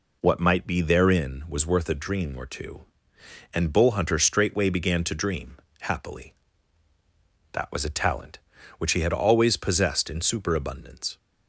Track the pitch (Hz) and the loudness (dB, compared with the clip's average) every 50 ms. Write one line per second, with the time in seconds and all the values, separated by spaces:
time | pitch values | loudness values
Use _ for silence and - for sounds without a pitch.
0 | _ _ _ _ - - - - 87 90 90 90 - - 90 90 85 78 85 87 | _ _ _ _ 2 2 2 4 2 2 2 2 0 -2 -2 -2 2 4 4 6
1 | 92 95 92 87 71 65 67 67 73 82 82 73 76 85 90 87 80 - 78 71 | 6 6 4 2 0 -2 -8 -10 -10 -6 -4 -4 0 0 0 0 0 -2 -4 -4
2 | - - 98 98 87 73 65 64 62 - - - - - 67 64 - _ _ _ | -4 -6 -4 -4 -4 -6 -6 -10 -10 -12 -12 -12 -12 -14 -14 -16 -18 _ _ _
3 | _ _ _ _ - - - - - _ - 85 87 80 71 101 120 127 110 101 | _ _ _ _ -20 -20 -20 -20 -20 _ -2 -2 -2 2 4 6 6 6 4 2
4 | 87 - 82 76 - - - 104 104 104 - 101 101 98 87 90 - 95 87 85 | 0 0 0 0 0 2 2 2 0 2 0 0 0 0 0 0 0 0 0 0
5 | 85 - 80 76 101 101 92 71 62 67 - - _ _ _ _ - - 90 - | -2 -4 -4 -4 -2 -4 -4 -4 -8 -12 -18 -20 _ _ _ _ -6 -6 -4 -4
6 | - - - - - - _ _ _ _ _ _ _ _ _ _ _ _ _ _ | -6 -12 -14 -14 -16 -18 _ _ _ _ _ _ _ _ _ _ _ _ _ _
7 | _ _ _ _ _ _ _ _ _ _ - - - - - 67 69 - - - | _ _ _ _ _ _ _ _ _ _ -6 -6 -6 -4 -6 -6 -6 -4 -4 -2
8 | - 92 65 50 - - - - _ _ _ - - - - _ - - - 90 | -2 -2 -2 -2 -8 -16 -20 -20 _ _ _ -20 -20 -20 -8 _ -2 0 0 0
9 | 80 82 - - - 104 117 113 117 117 113 - - - 90 101 98 76 - - | 0 0 0 2 4 4 6 6 6 2 2 0 -2 -2 2 2 2 2 0 -2
10 | - - 76 82 - - - 110 - 87 82 78 69 69 67 65 64 64 - - | -4 -4 -6 -4 -2 -2 -4 -2 -2 -2 -2 -2 -2 -6 -10 -10 -14 -18 -16 -10
11 | - - - _ _ _ _ _ _ | -10 -10 -10 _ _ _ _ _ _